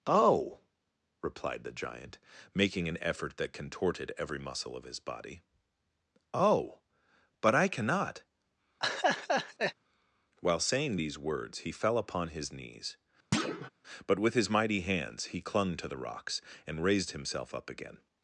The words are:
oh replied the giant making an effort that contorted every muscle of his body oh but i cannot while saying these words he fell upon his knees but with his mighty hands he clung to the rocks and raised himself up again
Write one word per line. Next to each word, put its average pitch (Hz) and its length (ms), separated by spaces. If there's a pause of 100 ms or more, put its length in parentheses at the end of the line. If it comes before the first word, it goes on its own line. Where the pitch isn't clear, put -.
oh 165 520 (600)
replied 62 420
the 62 80
giant 62 460 (380)
making 92 340
an 82 120
effort 80 360
that 73 160
contorted 76 640
every 73 220
muscle 65 360
of 62 100
his 62 140
body 62 420 (920)
oh 170 460 (600)
but 110 140
i 165 140
cannot 156 560 (2250)
while 85 180
saying 131 380
these 78 200
words 71 440
he 82 100
fell 110 280
upon 90 320
his 78 220
knees 60 460 (1080)
but 95 100
with 110 160
his 101 160
mighty 107 300
hands 80 460
he 85 160
clung 95 340
to 76 120
the 69 100
rocks - 440 (240)
and 80 160
raised 95 300
himself 69 420
up - 160
again - 300 (240)